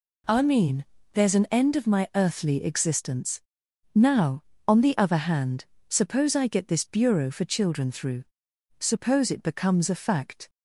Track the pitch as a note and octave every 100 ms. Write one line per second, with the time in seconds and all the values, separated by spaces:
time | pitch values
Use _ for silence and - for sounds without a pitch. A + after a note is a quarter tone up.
0 | _ _ - A3+ C#4+ C4 D#3+ C3+ - -
1 | - G#3 G3+ G3 G3+ A#3 C#4 D4 A3+ G3
2 | F#3+ G3 F#3 - D3+ C#3 - - E3 D3+
3 | - B2+ - - _ _ _ _ _ G#3+
4 | C4 C4+ D3+ C3+ _ - - G#3+ C#4 -
5 | F#3 E3 D#3+ D#3 C3 C3 - - _ -
6 | G3+ B3+ D4 C#4+ B3+ F#3+ - D#3+ - G#3
7 | B3 F#3 C3+ - F3+ - F#3+ D3 C3 -
8 | C3+ B2 - _ _ _ _ _ - A3+
9 | A#3 C#4 B3+ - - - F#3+ F#3 E3+ F3+
10 | - E3 - - - _